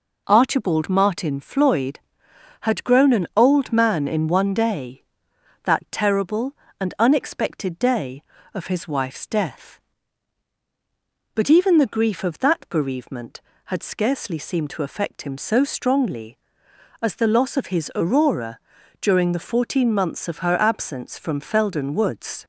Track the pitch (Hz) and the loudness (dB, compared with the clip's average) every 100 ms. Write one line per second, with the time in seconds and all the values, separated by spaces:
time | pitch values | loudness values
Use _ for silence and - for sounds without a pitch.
0 | _ _ - 208 262 269 190 160 156 190 | _ _ 4 4 4 0 0 0 0 2
1 | 196 175 160 139 - - 285 160 131 - | 2 0 -4 -4 -4 0 2 2 -2 -8
2 | _ _ _ - - _ - 196 - 247 | _ _ _ -20 -20 _ -4 -4 2 4
3 | 277 233 175 - 254 285 254 226 226 175 | 6 4 2 4 4 4 2 2 2 2
4 | 143 156 156 180 196 196 226 180 127 131 | 0 0 0 0 0 0 0 -2 -8 -14
5 | _ _ _ _ _ _ - - - - | _ _ _ _ _ _ -2 -2 -2 -2
6 | 208 196 185 214 262 _ _ _ 180 - | 0 0 -2 -4 -6 _ _ _ -6 2
7 | 240 294 - - - - 190 170 247 247 | 2 2 0 -6 -6 -4 -8 -2 0 0
8 | 135 135 _ _ _ 185 - 185 - 143 | -4 -10 _ _ _ -10 -6 -6 -2 -2
9 | 131 - - 214 165 - - - _ _ | -4 -6 -4 -2 -2 -6 -20 -20 _ _
10 | _ _ _ _ _ _ _ _ _ _ | _ _ _ _ _ _ _ _ _ _
11 | _ _ _ - - 330 370 339 269 220 | _ _ _ -2 6 6 6 4 4 2
12 | 226 190 180 - 262 320 - 165 135 131 | 0 0 -6 0 0 0 -2 -2 -2 -6
13 | - 127 117 - _ _ - 180 - - | -8 -10 -10 -16 _ _ -8 -8 -8 -4
14 | 214 269 - 160 - 170 147 - 139 - | -2 -2 -6 -8 -4 -4 -4 -6 -8 -6
15 | 202 - 143 135 - 240 277 - 247 269 | -8 -6 -10 -10 0 0 0 -2 0 0
16 | 240 120 110 - _ _ _ _ _ _ | 0 -4 -10 -16 _ _ _ _ _ _
17 | 220 - 226 226 254 - - 180 151 160 | -6 0 2 2 2 -2 -2 -4 -2 -4
18 | 170 269 311 160 113 113 _ _ _ _ | 0 2 2 0 -6 -12 _ _ _ _
19 | - 185 175 175 - 233 240 269 240 208 | 0 2 2 -2 -2 -2 0 0 2 2
20 | 180 - - 156 175 175 214 220 - 127 | -2 -4 -10 -4 -2 2 2 0 -8 -8
21 | - - - 147 - 214 214 165 139 156 | -10 -10 -6 -6 -2 0 0 -2 -4 -2
22 | 202 110 - - | -2 -4 -12 -14